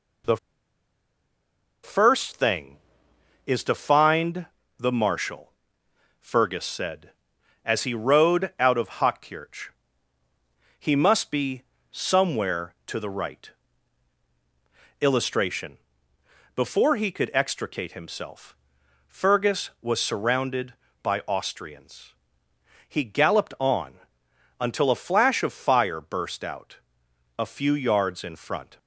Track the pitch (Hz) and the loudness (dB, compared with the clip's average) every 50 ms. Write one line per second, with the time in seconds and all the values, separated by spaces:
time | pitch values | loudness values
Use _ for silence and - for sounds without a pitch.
0 | _ _ _ _ _ - 113 - _ _ _ _ _ _ _ _ _ _ _ _ | _ _ _ _ _ -2 -2 -2 _ _ _ _ _ _ _ _ _ _ _ _
1 | _ _ _ _ _ _ _ _ _ _ _ _ _ _ _ _ - - - 190 | _ _ _ _ _ _ _ _ _ _ _ _ _ _ _ _ -20 -4 2 4
2 | 208 233 262 - - - - _ 131 117 95 80 71 67 71 _ _ _ _ _ | 6 6 4 4 -2 -10 -2 _ 2 2 2 0 -6 -14 -20 _ _ _ _ _
3 | _ _ _ _ _ _ _ _ _ - 131 120 - - - - - - 143 147 | _ _ _ _ _ _ _ _ _ -2 -2 -2 0 -2 -2 -2 2 4 6 6
4 | 156 156 156 165 165 170 165 180 170 - _ _ _ _ _ _ 117 127 123 117 | 8 6 4 2 0 -2 -4 -8 -12 -14 _ _ _ _ _ _ -2 0 0 2
5 | 110 101 87 85 - - - 69 - _ _ _ _ _ _ _ _ _ _ _ | 2 0 0 -2 -6 -8 -10 -14 -18 _ _ _ _ _ _ _ _ _ _ _
6 | _ _ _ _ _ - - 120 110 90 90 85 - - - - 95 85 80 76 | _ _ _ _ _ 0 2 2 2 2 -2 -8 -8 -10 -8 -8 -8 -8 -8 -12
7 | - - _ _ _ _ _ _ _ _ _ _ _ 113 113 110 - 131 120 110 | -18 -20 _ _ _ _ _ _ _ _ _ _ _ -2 -2 -2 -2 -6 -6 -4
8 | 110 127 143 151 160 170 175 175 180 - _ - 127 127 127 123 110 - - - | 2 4 4 6 6 4 2 0 -2 -6 _ 2 2 2 4 2 -2 -4 -2 0
9 | 143 123 - _ - - - 80 71 _ - - - - _ _ _ _ _ _ | 0 0 0 _ -16 -14 -14 -14 -14 _ -16 -16 -16 -16 _ _ _ _ _ _
10 | _ _ _ _ _ _ _ _ _ _ _ _ _ _ _ _ - 156 143 139 | _ _ _ _ _ _ _ _ _ _ _ _ _ _ _ _ -2 0 2 4
11 | 151 190 220 - - _ - 147 139 135 131 123 _ _ _ _ _ _ - - | 4 4 4 4 0 _ -6 -4 -4 -6 -8 -10 _ _ _ _ _ _ -14 -10
12 | - - 185 185 190 180 143 110 101 92 87 85 87 87 _ _ _ - - 113 | -2 2 4 4 4 2 0 0 0 0 -2 -4 -6 -8 _ _ _ -8 -8 -6
13 | 101 101 95 98 87 76 69 _ - - _ _ _ _ _ _ _ _ _ _ | -6 -6 -6 -6 -6 -6 -8 _ -20 -20 _ _ _ _ _ _ _ _ _ _
14 | _ _ _ _ _ _ _ _ _ _ _ _ _ _ _ _ - _ _ _ | _ _ _ _ _ _ _ _ _ _ _ _ _ _ _ _ -20 _ _ _
15 | 143 143 135 123 - - - 113 101 92 - - - 78 71 _ _ _ _ _ | 0 2 2 2 -2 0 0 0 0 0 -4 -8 -10 -12 -14 _ _ _ _ _
16 | _ _ _ _ _ _ _ _ _ _ _ - 123 - - 196 240 302 285 214 | _ _ _ _ _ _ _ _ _ _ _ -4 -4 -2 2 2 2 2 2 0
17 | 214 196 - - 135 110 - 135 139 - - - 110 - - - 92 85 - 92 | -2 -4 -2 -4 -6 -2 0 -2 -2 -2 -6 -8 -8 -8 -6 -8 -10 -8 -10 -14
18 | 85 80 - - 82 71 - - - - _ _ _ _ _ _ _ _ _ _ | -14 -12 -12 -12 -12 -12 -12 -20 -20 -20 _ _ _ _ _ _ _ _ _ _
19 | _ _ _ - - 196 202 196 190 208 196 - - - _ _ - 117 117 - | _ _ _ -2 2 2 2 4 2 0 -2 -2 -8 -12 _ _ -4 -2 -2 -2
20 | - - 117 101 104 117 127 131 135 135 127 127 127 123 - _ _ _ _ _ | -2 -4 -4 -2 0 0 0 0 -2 -4 -4 -6 -8 -8 -14 _ _ _ _ _
21 | - 107 101 101 - - 98 95 - - - - 90 78 73 69 71 76 - - | -4 -2 -2 -2 -2 -2 -4 -2 -4 -6 -10 -10 -14 -14 -14 -18 -20 -20 -20 -20
22 | - - _ _ _ _ _ _ _ _ _ _ _ _ _ _ _ _ - 151 | -20 -20 _ _ _ _ _ _ _ _ _ _ _ _ _ _ _ _ -4 -4
23 | 131 110 - 139 147 165 208 214 - - - - 135 135 123 92 76 65 64 - | -4 -2 2 2 4 4 4 2 0 -2 -6 -2 0 0 0 0 -2 -8 -16 -20
24 | - _ _ _ _ _ _ _ _ _ _ _ 123 120 113 - 147 135 123 - | -20 _ _ _ _ _ _ _ _ _ _ _ -6 -6 0 0 2 2 2 0
25 | - - 180 208 240 262 - - - 147 - - - - 131 123 113 95 82 80 | -2 0 2 4 4 4 2 0 -4 -4 -6 -4 0 2 4 4 2 0 -4 -8
26 | 76 _ - 92 87 82 - - 95 85 73 69 - _ - - _ _ _ _ | -8 _ -6 -4 -4 -6 -8 -10 -10 -10 -10 -12 -14 _ -20 -20 _ _ _ _
27 | _ _ _ _ _ _ _ - 113 - - - 139 143 147 147 131 120 107 101 | _ _ _ _ _ _ _ -6 -6 -6 -6 -4 0 0 0 0 2 2 2 4
28 | 98 95 90 - - 87 80 - - - 101 78 67 _ - _ _ | 2 0 -2 -6 -10 -12 -12 -14 -10 -8 -8 -8 -8 _ -20 _ _